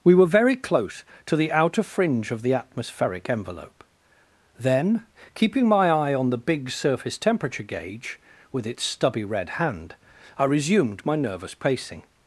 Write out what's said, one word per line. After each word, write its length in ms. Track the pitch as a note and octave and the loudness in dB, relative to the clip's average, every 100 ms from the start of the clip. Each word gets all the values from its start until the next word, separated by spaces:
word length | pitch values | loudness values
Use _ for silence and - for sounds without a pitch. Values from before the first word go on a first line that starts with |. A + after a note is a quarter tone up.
We 120 | F3 | 8
were 240 | F3+ F3+ G#3 | 8 6 6
very 160 | B3 | 4
close 480 | B3+ - D3+ G2 - - - - | 0 0 0 0 -10 -20 -20 -2
to 80 | |
the 160 | D#3 D#3 | 0 2
outer 320 | D#3 E3 A3+ | 2 2 0
fringe 480 | G3 - F3 B2 G#2 | -2 0 0 0 -2
of 120 | A2+ | -4
the 120 | A#2+ | 0
atmospheric 760 | B2+ - - - - A2 F#2 - | -2 -2 -10 -10 -2 -2 -2 -4
envelope. 560 | A#2 F#2 E2+ D2+ _ - _ _ _ _ _ _ - | -4 -6 -12 -16 _ -20 _ _ _ _ _ _ -4
Then, 480 | B2+ C3 F3 A3+ - _ - | 2 2 2 0 -4 _ -20
keeping 340 | - G#3+ C4+ A#3 | 0 0 2 2
my 220 | G3+ F3+ | 4 4
eye 240 | D#3 C#3+ | 2 2
on 160 | C3+ C3 | 2 0
the 160 | A#2+ C#3+ | 0 -2
big 240 | D#3 B2+ | -2 -4
surface 480 | - D#3 B2+ - - | -4 -2 -2 -4 -2
temperature 460 | G#3+ A#3 C3+ - | 0 0 -4 -8
gauge, 540 | G#2 F#2 E2+ A2 - - _ - _ | -10 -10 -10 -12 -14 -16 _ -20 _
with 160 | C3+ A2 | -6 -6
its 160 | B2 | -6
stubby 440 | - - C#3 A#2 G2+ | -8 0 0 0 -4
red 240 | G#2 F2 | -6 -6
hand, 460 | - E3 F#2 F2 - _ - - - | -2 -2 -4 -12 -20 _ -20 -18 -2
I 80 | |
resumed 600 | C#3 D3 C#3+ G#3 B2 G2 | 0 2 2 2 2 -2
my 120 | D3 D#3 | -4 -2
nervous 400 | B2 F#2 F#2 - | -2 -6 -10 -4
pacing. 480 | C#3+ B2+ - E2 - _ | -4 -4 -8 -16 -20 _